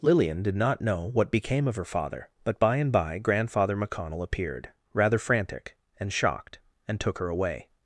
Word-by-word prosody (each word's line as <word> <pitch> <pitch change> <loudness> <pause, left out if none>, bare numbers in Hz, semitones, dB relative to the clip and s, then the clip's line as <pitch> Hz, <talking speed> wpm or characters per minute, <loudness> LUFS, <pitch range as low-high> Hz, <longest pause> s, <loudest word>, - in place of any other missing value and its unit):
Lillian 145 - +5
did 100 -1 0
not 115 +7 +2
know 100 -5 -1
what 110 -5 +3
became 130 +5 +1
of 120 - -1
her 95 - -5
father, 90 - -5
but - - -2
by 110 +3 +5
and 145 -2 +1
by 85 -6 +2
Grandfather 105 -2 +2
McConnell 90 -5 -5
appeared, 65 -8 -5 0.2
rather 105 +2 +4
frantic, 115 -4 -1 0.2
and 100 -1 -4
shocked, - - -1 0.3
and 105 0 -3
took - - -2
her 90 - -2
away. 90 +2 -3
105 Hz, 185 wpm, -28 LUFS, 90-115 Hz, 0.3 s, Lillian